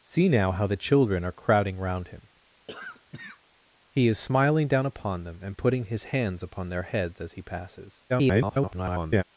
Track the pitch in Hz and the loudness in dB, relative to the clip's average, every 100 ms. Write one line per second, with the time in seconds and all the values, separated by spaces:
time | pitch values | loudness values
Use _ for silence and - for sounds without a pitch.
0 | _ - 185 123 95 92 101 98 - 143 | _ 2 4 6 4 2 0 0 4 4
1 | 120 92 90 - - 104 98 95 92 92 | 4 2 -2 -4 2 4 2 -2 -4 -4
2 | 90 - - _ _ _ - - - - | -8 -16 -20 _ _ _ -18 -14 -16 -18
3 | _ - - - _ _ _ _ _ - | _ -16 -16 -20 _ _ _ _ _ 2
4 | 120 107 - 131 139 156 143 135 135 - | 2 2 0 2 4 2 2 0 0 -6
5 | 104 90 85 85 95 98 123 127 107 113 | -6 -6 -8 -10 -10 0 0 0 -4 -6
6 | - 135 110 90 90 - 90 90 90 110 | -4 -2 -2 -4 -8 -8 -4 -4 -2 -2
7 | 87 85 85 - - 90 92 - 98 - | -4 -6 -12 -12 -10 -10 -10 -16 -20 -20
8 | _ 127 131 98 - 135 113 92 92 90 | _ 2 4 4 2 -2 -2 -4 -4 -4
9 | 80 101 - | 0 0 0